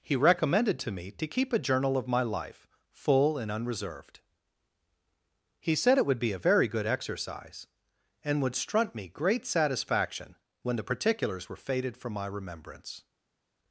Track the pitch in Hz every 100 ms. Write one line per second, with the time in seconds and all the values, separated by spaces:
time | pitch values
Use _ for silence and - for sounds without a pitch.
0 | - 135 147 180 139 180 233 - - 95
1 | 90 - 156 - 262 214 139 131 135 131
2 | 120 123 120 95 73 - _ _ _ -
3 | - 135 147 151 107 107 120 104 98 71
4 | - - _ _ _ _ _ _ _ _
5 | _ _ _ _ _ _ - 156 247 269
6 | 139 123 117 92 165 202 117 110 107 131
7 | - 90 - - - - - _ _ _
8 | _ _ 147 147 131 - - 214 - 113
9 | 92 - 165 240 - 170 151 131 - 110
10 | 92 - - - _ _ 123 120 101 123
11 | 220 220 117 92 - 95 - 131 127 110
12 | 120 104 101 101 95 82 - - - -
13 | _ _ _ _ _ _ _